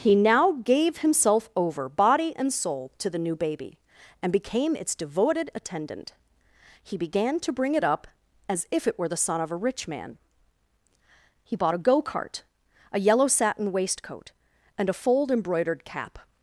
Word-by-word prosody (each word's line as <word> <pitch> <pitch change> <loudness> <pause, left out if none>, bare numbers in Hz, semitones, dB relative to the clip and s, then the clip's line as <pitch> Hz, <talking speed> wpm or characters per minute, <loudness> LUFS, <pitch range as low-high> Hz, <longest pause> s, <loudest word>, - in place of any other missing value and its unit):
He 210 -4 +6
now 225 - +6
gave 300 +8 +3
himself 230 -9 +4
over, 160 -7 -2
body 265 - +3
and 270 +1 -1
soul, 135 - -3
to - - -3
the 175 -3 -4
new 165 0 -3
baby, 160 0 -6 0.4
and 185 0 -3
became 245 +10 0
its 185 - -3
devoted 195 - -1
attendant. 165 -8 -10 0.7
He 200 - -8
began 205 - -1
to 320 - -2
bring 265 +2 -1
it 305 - +1
up, - - 0 0.4
as 180 -4 -1
if 325 -6 -1
it 230 - 0
were 175 - -2
the 175 - -5
son 165 -1 +1
of 160 0 -5
a - - -3
rich 255 +8 -4
man. - - -10 1.3
He 230 - -6
bought 170 -5 +1
a - - -1
go 255 - +4
cart, - - -7 0.5
a 200 - 0
yellow 220 +7 +5
satin 215 -6 +2
waistcoat, 190 -1 -4 0.5
and 200 -2 -1
a - - +2
fold 265 +6 +1
embroidered 170 - -1
cap. - - -10
205 Hz, 170 wpm, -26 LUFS, 170-260 Hz, 1.3 s, He